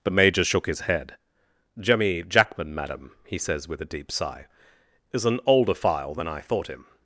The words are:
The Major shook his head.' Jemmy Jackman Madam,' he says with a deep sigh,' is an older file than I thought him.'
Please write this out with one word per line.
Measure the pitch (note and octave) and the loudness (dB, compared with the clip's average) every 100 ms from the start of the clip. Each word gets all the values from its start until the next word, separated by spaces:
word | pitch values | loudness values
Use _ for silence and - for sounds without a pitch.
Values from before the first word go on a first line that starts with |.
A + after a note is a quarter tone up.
The | - | 0
Major | F#2+ F#2+ F#2 | 4 4 4
shook | F2 F#2 | 2 0
his | - D#2+ | 0 -4
head.' | - E2+ C2+ - _ _ _ _ _ - | -2 -2 -4 -20 _ _ _ _ _ -6
Jemmy | G2 A2+ G#2 E2+ | 2 2 2 -2
Jackman | E2+ A2 G#2+ - D#2 | 4 4 4 0 -8
Madam,' | D2+ C#2+ C2 C2+ _ | -6 -8 -10 -14 _
he | _ F#2 | _ -8
says | - D2+ D#2+ | -4 -6 -6
with | D2+ | -10
a | |
deep | D#2 D2+ C#2+ | -8 -10 -8
sigh,' | - D2+ B1+ - _ _ _ _ _ _ | -6 -6 -8 -20 _ _ _ _ _ _
is | B2+ | -2
an | A2+ B2 | -2 0
older | - C3 G#2 | 4 4 4
file | F2+ G2+ D2+ C#2 | 2 0 0 -6
than | D#2 E2 | -8 -6
I | D2+ | -8
thought | - G#2+ - | -4 -4 -4
him.' | B1+ - _ | -14 -18 _